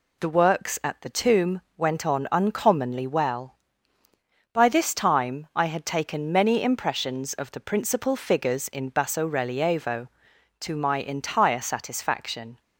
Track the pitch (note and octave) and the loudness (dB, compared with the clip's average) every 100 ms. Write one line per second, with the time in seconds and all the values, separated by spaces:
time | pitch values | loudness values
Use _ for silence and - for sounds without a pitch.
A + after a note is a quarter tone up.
0 | _ _ E3 E3 F3 F#3+ - - D3 - | _ _ 0 4 4 4 -2 -6 -6 -6
1 | A#2+ - B3 G#3+ F3 F#3 _ - E3 D#3+ | -10 -2 4 4 2 -2 _ -2 -2 0
2 | E3 C#3 C#3 F3 G3+ - A3+ E3 B2 B2 | -2 -2 0 2 2 4 4 4 0 -4
3 | C3 D#3 C#3+ A#2+ C3 _ _ _ _ _ | -2 0 0 -2 -10 _ _ _ _ _
4 | _ _ _ _ _ A3+ A#3+ D#4 - - | _ _ _ _ _ 4 6 6 0 0
5 | F#3+ C#3+ B2 C#3 D3+ - E3 D#3+ - E3+ | 4 4 2 -6 -6 -2 -2 -2 -2 -4
6 | D3+ D3+ D3+ F3+ G#3 A3+ B3+ B3+ D#3+ C3+ | -2 -4 0 2 4 2 2 0 -2 -2
7 | C3 B2+ C3+ - C#3 - - G#3 F3 B3 | -4 -6 -6 -8 -10 -12 -4 -2 -2 -2
8 | C4 C4+ - F3+ B2+ C3 - C#3 C3 D3 | -2 -4 0 0 2 -2 -4 -8 -2 -2
9 | C#3 - D#3+ C#3+ B2 B2+ E3 E3 A#2+ A#2 | -2 -2 -2 -2 -2 -2 0 0 -2 -6
10 | B2+ _ _ _ _ _ - D3+ C#3+ C#3 | -8 _ _ _ _ _ -8 -4 -2 -2
11 | - C#3 - - F#3 A#2+ - B2+ - C3 | -4 -8 -4 2 2 2 -4 -8 -8 -6
12 | - - - - A2+ A#2+ _ | -4 -4 -6 -12 -12 -18 _